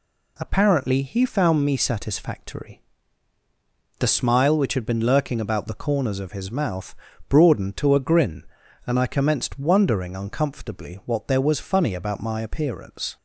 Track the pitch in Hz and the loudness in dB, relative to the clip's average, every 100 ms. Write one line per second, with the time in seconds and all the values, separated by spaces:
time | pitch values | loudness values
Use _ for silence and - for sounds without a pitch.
0 | _ _ _ - - - 208 160 - 135 | _ _ _ -12 0 2 4 4 2 0
1 | 135 233 254 - 175 156 143 135 - 110 | 0 0 0 2 4 4 2 0 -2 -2
2 | - - - - - - - 107 _ _ | -4 -6 -8 -10 -10 -12 -12 -18 _ _
3 | _ _ _ _ _ _ _ _ _ _ | _ _ _ _ _ _ _ _ _ _
4 | 123 - 120 123 139 156 139 131 110 117 | -2 0 2 4 4 2 0 -2 -2 0
5 | 117 139 - 117 107 107 101 - - 143 | 2 2 2 -4 -2 -2 -4 -6 -2 0
6 | 123 98 95 104 95 123 139 92 - - | 0 -4 -6 -8 -6 -4 -4 -4 -8 -16
7 | - - - 143 170 120 95 - 143 139 | -20 -20 2 6 6 4 0 0 2 2
8 | 135 170 113 80 - _ _ _ - 127 | 4 2 2 -4 -14 _ _ _ -2 0
9 | 127 143 143 147 - - 143 196 180 101 | 0 0 0 0 -4 -4 2 4 4 2
10 | 90 92 98 - 151 - - 98 78 92 | -2 -6 -8 -2 -4 -4 -10 -10 -10 -10
11 | - 113 - 135 139 151 - 190 143 90 | -4 -4 0 2 2 0 0 0 0 -2
12 | 101 101 113 110 113 - 147 90 - - | -4 -4 -4 -6 -4 -2 -2 -6 -12 -12
13 | - - | -12 -10